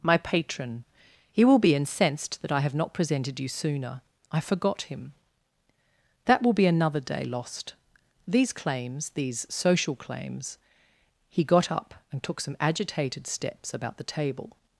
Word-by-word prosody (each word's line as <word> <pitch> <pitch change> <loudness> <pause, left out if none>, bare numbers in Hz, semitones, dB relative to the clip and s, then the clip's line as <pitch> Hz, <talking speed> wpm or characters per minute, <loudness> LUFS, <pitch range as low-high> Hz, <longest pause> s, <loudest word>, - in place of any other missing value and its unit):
"My 170 0 +6
patron. 135 -9 -3 0.5
He 225 +2 +7
will 265 +1 +10
be 175 -8 +6
incensed 145 +1 0
that - - -4
I 140 - +3
have 145 0 -1
not 165 +2 -2
presented 140 -6 -1
you 135 - -4
sooner. 130 -3 -4 0.3
I 160 - +1
forgot 195 +4 -1
him. - - -12 1.1
That 250 +1 +6
will 240 -1 +5
be 195 -2 +5
another 160 -3 +3
day 130 - -5
lost. 125 -1 -7 0.5
These 240 +4 +4
claims, 135 - -5
these 130 -5 -4
social 180 -5 +2
claims" 65 - -9 0.7
He 175 - +1
got 175 +2 +5
up - - -5 0.2
and 135 -2 -7
took 170 - -5
some 140 -3 -5
agitated 155 - -1
steps - - -5
about - - -7
the - - -10
table. 145 -4 -5
150 Hz, 155 wpm, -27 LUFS, 135-175 Hz, 1.1 s, will